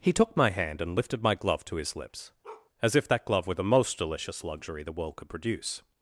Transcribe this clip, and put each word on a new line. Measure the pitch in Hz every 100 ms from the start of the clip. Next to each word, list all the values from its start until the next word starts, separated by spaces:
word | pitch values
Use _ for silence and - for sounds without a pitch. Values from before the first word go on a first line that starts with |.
He | 185
took | 175 226
my | - 120
hand | 95 80 76
and | 85
lifted | 92 - 123
my | 113
glove | 98 98 78
to | -
his | 82 73
lips, | 76 62 - - _ - - _ _
as | 117
if | 135 -
that | 120 -
glove | 98 87
were | 90
the |
most | 95 131 120 -
delicious | 82 78 - -
luxury | 85 78 - 76
the | 80 82
world | 80 -
could | -
produce. | 82 113 104 - - _ _